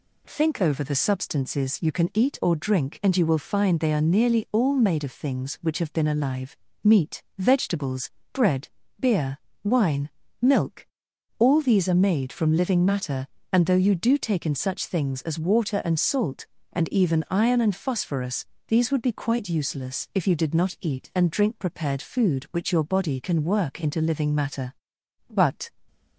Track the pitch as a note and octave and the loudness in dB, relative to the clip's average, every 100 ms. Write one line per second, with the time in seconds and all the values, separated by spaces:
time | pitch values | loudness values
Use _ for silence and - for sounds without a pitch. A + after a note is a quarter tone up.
0 | _ _ - - D#4+ - E3+ C#3 C#3 C#3+ | _ _ -18 -2 -2 2 0 0 -2 0
1 | - G3 - C#3+ C3 C#3+ C3+ - E3 - | 0 0 0 -2 -2 -2 -2 0 -2 0
2 | E3+ G#3+ C4 - F3+ E3 G3+ G3 C3 - | 0 2 0 0 -2 0 0 0 0 -2
3 | G3 F3+ E3 D#3+ - G3+ G3+ E3 D#3+ D3+ | 0 2 2 0 0 0 0 2 0 2
4 | D#3 F#3+ A#3+ A#3 - A3 B3+ C#4 G#3+ D#3+ | 2 2 2 0 0 0 0 2 2 2
5 | C#3 - C#3+ B2+ C3+ - E3 - E3 - | -4 -6 -4 -4 -6 -4 -4 -2 -2 0
6 | D3+ D3+ C#3 C3 C3 - - _ G#3 G#3+ | 0 0 -2 -4 -8 -14 -20 _ 4 4
7 | D3+ - _ - F#3+ C4+ - D3 C3+ C3 | 2 -8 _ -2 2 2 0 -4 -2 -4
8 | - - _ - G#3+ C3+ - _ - _ | -8 -12 _ 0 0 0 -6 _ -20 _
9 | B3+ G3 C3+ C#3 _ _ G3+ B3 F3+ C#3+ | 0 0 -2 -6 _ _ -2 2 2 0
10 | C#3+ _ - _ B3+ B3+ C3+ - - _ | -4 _ -20 _ 2 2 0 -8 -20 _
11 | _ _ _ _ B3 D4+ C#4+ G#3 F3 F3 | _ _ _ _ 4 4 4 2 4 2
12 | G3 D#3 C3 - D#3 D#3+ F3+ F3+ F3+ G3+ | 4 0 -4 -2 0 2 2 2 2 0
13 | - C3 C3 - _ F#3 E3+ F#3 F#3+ F3 | -2 -4 -6 -14 _ 2 4 4 2 2
14 | A#3 C#4 - F#3+ D#3+ C#3+ G3 F#3 - E3+ | 2 0 0 -2 -2 -2 -2 -4 -4 -2
15 | C#3 C3 - D3+ E3 A3+ G#3 G3+ E3+ D#3+ | -2 -4 -6 -4 0 0 0 -2 -2 0
16 | - C#4 D#3+ - - - _ - D#3+ G3 | 0 -2 -2 -6 -16 -20 _ -4 0 0
17 | F3 D#3+ - F#3+ A#3 B3 A3 F3+ - A#3+ | 2 0 0 0 2 2 0 -2 -4 -4
18 | - C3+ B2+ - - - _ A3+ A#3+ C#4 | -4 -4 -4 -6 -10 -20 _ 0 2 -2
19 | B3+ - - A#3 G#3 E3 D3 C#3 C3 - | -2 -4 -4 -4 -2 -2 -2 -6 -6 -8
20 | - F#3+ F#3+ D#3+ D#3+ D#3+ F#3 - D#3+ C3 | -4 -2 0 0 0 0 0 -2 -4 -4
21 | - F#3 F3 - G#3 - F3 - D3+ C#3 | -4 0 0 2 -2 -2 -8 -4 -4 -4
22 | - - G#3+ C3+ - E3+ - E3+ D3+ F#3+ | -4 0 0 0 -2 -6 0 0 0 -2
23 | E3 C3 - E3 D3+ G#3 D#3 - D3+ D#3+ | 0 -4 0 0 0 0 -2 -4 -4 -2
24 | D#3+ D3+ D3 D3 C#3 - B2+ _ _ _ | -2 0 0 0 -2 -4 -8 _ _ _
25 | _ _ _ G#3 D3 - - _ - _ | _ _ _ 2 2 0 -16 _ -20 _
26 | _ | _